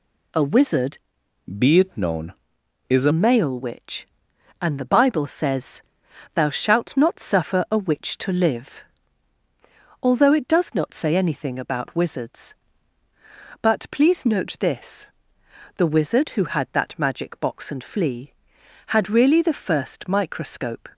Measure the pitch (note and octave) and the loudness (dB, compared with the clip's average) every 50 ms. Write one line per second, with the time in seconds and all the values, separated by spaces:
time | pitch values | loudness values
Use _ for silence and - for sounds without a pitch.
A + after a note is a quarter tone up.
0 | _ _ _ _ _ _ _ D#3+ D3 C#3 E3 B3 C#4+ - - C3+ B2 C3+ - - | _ _ _ _ _ _ _ -2 0 2 4 2 4 4 2 -2 -2 -4 -6 -12
1 | _ _ _ _ _ _ _ _ _ - G#2 G2+ A#2+ C3+ D#3 F3+ F#3 F#3 _ G#2+ | _ _ _ _ _ _ _ _ _ -12 -2 2 2 4 6 4 4 2 _ -2
2 | F#2 E2+ E2 D#2+ D#2+ E2 - _ _ _ _ _ _ _ _ _ _ _ B2+ C3 | -2 -2 -2 -4 -6 -8 -12 _ _ _ _ _ _ _ _ _ _ _ 0 2
3 | C3 C#3+ D#3+ D#3+ F#3+ A#3 B3+ A#3+ F3 C#3 B2+ B2 B2 A#2+ - - _ - - - | 2 2 2 2 2 2 2 2 0 0 -4 -6 -8 -8 -10 -10 _ -12 -12 -12
4 | - _ _ _ _ _ _ _ _ _ _ _ E3 E3 D3 C3+ C3+ - - A3+ | -12 _ _ _ _ _ _ _ _ _ _ _ -4 -4 -4 -4 -2 2 4 4
5 | C4 C4+ - E3 C#3+ C#3 - - - C#3 C3+ C3 - - - - _ _ _ _ | 4 4 2 -2 -4 -4 -6 -4 -2 -2 -2 -2 -6 -8 -16 -16 _ _ _ _
6 | _ _ _ - - - _ - D#3 D3 - - - - G#3 A#3+ - - - C4+ | _ _ _ -20 -20 -6 _ 0 0 0 0 -2 0 2 0 0 0 -2 0 2
7 | D4 E4 - - - - - F#3 D3+ - - F#3 - _ A3 G#3+ F#3+ F3+ D3+ - | 2 2 0 -4 -6 0 0 0 0 0 -2 -2 0 _ -2 -2 0 -2 -4 -2
8 | - - - _ - - F3+ F3+ F3+ D#3+ B2 A#2 C3 - - - - _ _ _ | -4 -8 -8 _ -4 -2 0 2 2 0 0 -2 -10 -14 -20 -20 -20 _ _ _
9 | _ _ _ _ _ _ _ _ _ _ _ _ _ _ _ _ _ _ - _ | _ _ _ _ _ _ _ _ _ _ _ _ _ _ _ _ _ _ -16 _
10 | - B3 B3+ A#3 C#4+ C#4 D4 D#4 B3+ - D#4 F4 F4 - - G3 D3+ _ - - | 2 2 4 6 6 6 6 4 2 2 2 2 2 0 -2 -4 -4 _ -6 -4
11 | - D3+ D#3+ F#3 F#3+ F3 C#3+ - - C#3 B2 B2+ B2 - C3 B2 - - _ E3 | -2 0 2 2 2 0 -2 -2 -6 -6 -6 -6 -6 -6 -6 -6 -6 -4 _ -2
12 | F3 E3+ - C#3 A#2 A2+ _ - - - - _ _ _ _ _ _ _ _ _ | -2 -2 -2 -8 -10 -10 _ -14 -14 -14 -16 _ _ _ _ _ _ _ _ _
13 | _ _ _ _ _ - - - - - - _ - A3 A3 - - - - - | _ _ _ _ _ -20 -20 -20 -20 -20 -18 _ 0 0 0 0 -6 -14 0 2
14 | D4 E4 F#4 - - A3+ G#3+ G3 - - - _ G3+ F3 C3+ B2+ - - - - | 2 2 2 2 0 0 0 0 -2 -6 -6 _ -2 -2 -2 -4 -8 -14 -12 -12
15 | - _ _ _ _ _ _ _ _ _ - - - - _ - - D#3+ D3+ D#3 | -14 _ _ _ _ _ _ _ _ _ -20 -20 -20 -20 _ -2 -2 2 2 0
16 | D3+ - - B3 D4+ - - A3+ F3 - - D#3+ C3+ _ - D3+ - - - - | 2 2 0 0 0 0 -2 -2 -2 -2 -2 -4 -4 _ -2 -2 -2 -2 -4 -4
17 | D3+ C3+ B2+ - C3+ - - _ - C3 - - - - D3+ C3 - - - G#3+ | -2 -2 -2 -4 -10 -12 -8 _ -4 -4 -4 -6 -10 -8 -8 -10 -10 -6 -4 -2
18 | F3+ C#3+ B2 A#2+ C3 - _ _ _ _ _ _ _ _ - - _ - - A3 | -2 -2 -2 -6 -10 -14 _ _ _ _ _ _ _ _ -20 -20 _ 0 0 0
19 | G3 G3+ G#3 A#3 B3 C4+ D#4 E4 D#4+ E4+ D4 - - - E3 C#3+ C3 - - - | 0 2 4 4 4 6 4 4 2 0 -2 -4 -2 0 0 0 0 -4 -10 -12
20 | - - F#3 G3+ G3 F3 - - C#3+ - - - C3+ A#2+ A#2 - _ - _ | -6 -2 -2 -2 -2 -4 -6 -10 -8 -10 -8 -6 -6 -6 -6 -8 _ -20 _